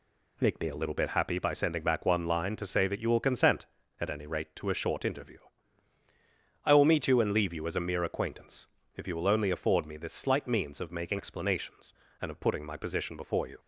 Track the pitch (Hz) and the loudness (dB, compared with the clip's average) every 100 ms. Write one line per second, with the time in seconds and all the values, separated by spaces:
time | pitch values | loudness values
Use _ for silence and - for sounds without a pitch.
0 | _ _ _ _ 117 - 82 73 78 78 | _ _ _ _ 0 2 -6 -2 -2 0
1 | 76 - 82 85 85 78 90 82 82 80 | 0 0 0 0 -2 0 -2 0 0 0
2 | 92 87 85 85 90 107 98 104 95 101 | 2 2 2 0 -2 -4 -2 0 0 0
3 | 113 117 135 127 151 92 - _ _ _ | 0 2 0 2 2 2 -6 _ _ _
4 | 80 73 76 78 80 - 101 92 90 76 | -6 -6 -4 -4 -4 -6 -4 -2 -2 -2
5 | 113 85 71 - - _ _ _ _ _ | -4 -6 -12 -18 -20 _ _ _ _ _
6 | _ _ _ _ _ _ - 147 147 156 | _ _ _ _ _ _ 6 6 8 4
7 | 131 123 107 104 98 82 80 85 87 90 | 4 4 4 2 2 0 -2 -2 0 0
8 | 85 - 87 - - - - _ _ - | 0 0 -4 -4 -12 -12 -12 _ _ -10
9 | 92 82 92 107 101 87 113 92 76 78 | -6 0 2 2 2 0 2 2 0 -8
10 | 82 - 135 139 - 117 73 - 85 87 | -4 -2 0 0 2 -2 -2 -6 -6 -6
11 | 87 101 - 90 95 90 - - - _ | -4 -4 -4 -4 -2 -2 -4 -12 -18 _
12 | _ _ 82 78 117 82 76 76 87 82 | _ _ -8 -2 -2 -2 -8 -8 -4 -4
13 | - 78 78 98 67 67 | -4 -10 -2 -2 -2 -8